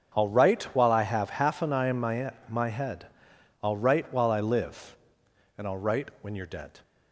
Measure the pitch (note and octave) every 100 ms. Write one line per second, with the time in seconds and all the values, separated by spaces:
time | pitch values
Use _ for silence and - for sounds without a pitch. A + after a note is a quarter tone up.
0 | _ G#2+ G#2 A2+ D3+ A3+ - C3+ A#2+ A2+
1 | G2+ A2+ G2+ - C#3+ - D#3+ C3+ B2+ B2
2 | A#2 A#2 C3 - - A2+ A#2+ A2 C#3 E2+
3 | - _ _ - _ _ G#2 G#2 B2 D3+
4 | - B2+ A#2 G#2+ G#2+ A#2+ D2 - - -
5 | _ _ _ _ _ - G#2 F#2+ G#2 A#2
6 | - - G2+ G2+ F2 F2 D2 - _ _
7 | _